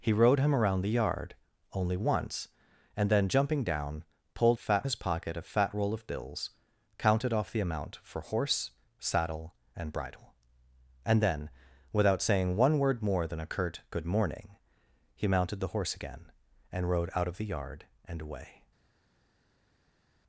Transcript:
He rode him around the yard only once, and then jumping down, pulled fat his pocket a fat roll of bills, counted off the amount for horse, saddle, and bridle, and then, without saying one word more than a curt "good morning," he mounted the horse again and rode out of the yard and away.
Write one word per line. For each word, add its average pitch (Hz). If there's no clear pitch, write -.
He 110
rode 120
him 147
around 101
the 107
yard 82
only 92
once, 95
and 101
then 101
jumping 139
down, 76
pulled 120
fat 104
his 131
pocket 85
a 80
fat 101
roll 104
of 107
bills, 67
counted 110
off 107
the 107
amount 80
for -
horse, -
saddle, 80
and 78
bridle, -
and 110
then, 78
without 101
saying 92
one 147
word 135
more 95
than 80
a 80
curt 87
"good 80
morning," 90
he -
mounted 95
the 95
horse 101
again -
and 90
rode 85
out 87
of 87
the 110
yard 71
and 85
away. 73